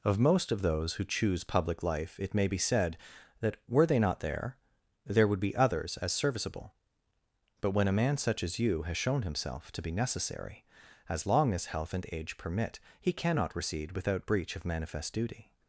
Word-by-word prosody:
Of 105 -2 +3
most 155 - +5
of 105 -4 0
those 80 -1 +1
who 100 - -3
choose 95 -2 0
public 85 -2 0
life, 80 -2 -3
it 95 -1 -5
may 100 -2 +3
be 95 - -2
said 90 - +2 0.4
that 110 -2 0
were 145 +7 +7
they 155 -7 +4
not 110 - +3
there, - - -5 0.5
there 110 -1 +6
would 105 -1 +1
be 100 0 -1
others 130 +1 +2
as - - -2
serviceable. - - -1 0.9
But 100 - 0
when 100 0 +3
a 95 - +2
man 125 +8 +3
such 115 -7 0
as 90 +1 -2
you 115 -9 +1
has 85 +1 -4
shown 130 +6 +1
himself 75 - -5
to - - -7
be 80 0 -5
necessary, 125 +8 -3 0.5
as - - -3
long 140 -4 +5
as 90 - -2
health 80 +1 -5
and 90 -1 -4
age 80 -1 -6
permit 105 +7 -4 0.2
he 180 - +1
cannot 170 -3 0
recede 80 +4 -4
without 95 0 -1
breach 100 -6 0
of - - -10
manifest 80 -2 -4
duty. 110 -1 -5
100 Hz, 195 wpm, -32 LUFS, 85-115 Hz, 0.9 s, were